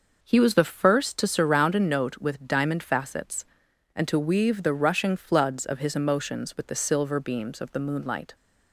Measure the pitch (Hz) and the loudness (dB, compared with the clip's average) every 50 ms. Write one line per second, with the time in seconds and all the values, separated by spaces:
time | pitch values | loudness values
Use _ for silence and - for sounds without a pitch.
0 | _ _ _ _ _ - - 240 240 240 214 175 160 - - - - 190 202 269 | _ _ _ _ _ 2 4 6 6 6 6 4 2 2 -2 2 4 4 4 4
1 | 277 - - - - 202 - - 165 151 151 143 147 165 180 208 202 165 143 139 | 0 -4 -4 -4 -4 -2 0 0 2 4 4 4 4 2 2 0 0 0 0 0
2 | 131 123 - - - 147 135 - 139 127 143 139 143 156 160 170 - - 135 127 | -2 -4 -6 -6 -6 -6 -6 -6 -6 -2 -2 0 0 0 -2 -4 -2 -2 -2 -2
3 | 139 - - - - _ - - - _ _ _ _ _ _ _ _ _ _ 196 | -2 -4 -10 -10 -10 _ -12 -12 -12 _ _ _ _ _ _ _ _ _ _ -4
4 | 160 - - 151 147 156 185 202 214 233 226 202 170 160 143 143 143 151 185 - | -2 0 0 0 0 2 0 2 2 0 0 0 -2 -2 0 2 2 0 2 0
5 | - 196 185 - - - 170 156 139 135 131 127 - - 139 127 147 147 - 147 | 0 -2 -2 -2 0 2 4 4 4 2 -2 -6 -6 -6 -4 -4 -4 -2 -2 0
6 | 143 147 143 143 - - 123 120 131 - - - - - - - - - 156 143 | 0 0 0 0 -2 -6 -8 -8 -8 -8 -8 -10 -10 -8 -6 -6 0 0 0 0
7 | 147 139 147 143 135 - 123 120 107 117 143 - - 120 - 143 139 143 143 143 | 0 -2 -2 -4 -2 -4 -4 -4 -6 -8 -8 -10 -12 -6 -6 -4 -4 -2 -4 -4
8 | 143 131 117 80 - - - _ _ _ _ _ _ _ | -4 -4 -6 -6 -8 -14 -20 _ _ _ _ _ _ _